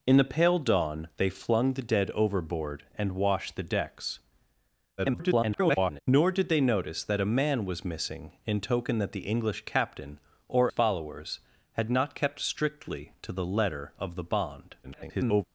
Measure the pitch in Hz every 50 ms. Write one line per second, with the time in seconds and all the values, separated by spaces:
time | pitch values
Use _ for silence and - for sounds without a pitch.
0 | _ 127 131 139 135 - - 151 170 175 180 175 135 113 104 90 82 76 78 78
1 | 80 - _ - 98 95 - - - - 113 113 127 135 127 135 123 - 113 101
2 | 98 - - 104 110 104 98 92 82 78 85 80 78 73 73 73 - _ - -
3 | 104 98 92 92 98 101 98 90 - - - - 87 82 110 101 78 78 _ -
4 | - - - - _ _ _ _ _ _ _ _ _ _ _ _ _ _ _ -
5 | 95 - 123 - 160 185 170 120 - 110 104 - 190 165 143 92 95 90 76 71
6 | _ - 127 143 165 185 180 196 185 151 165 151 139 123 113 98 82 76 82 -
7 | - - 104 101 98 104 113 131 143 151 143 123 101 92 90 85 - 90 85 80
8 | - - 85 76 76 80 - _ _ - 107 104 - - 123 123 120 - 120 110
9 | 101 95 - 98 - 98 110 120 110 107 95 - - - - 131 117 - - -
10 | - 73 76 - _ _ _ _ _ _ - 123 123 117 - - 117 110 98 85
11 | 78 76 73 76 78 - - - _ _ _ _ _ _ _ - 113 110 123 127
12 | 139 147 - - 151 139 - - - - - - 151 147 151 _ - - 82 71
13 | 73 - - _ - - 90 92 90 87 98 110 107 95 78 71 71 - _ -
14 | 98 92 85 90 82 - - 104 92 73 73 71 - - - _ - - - -
15 | - 76 - 101 143 117 104 104 98 _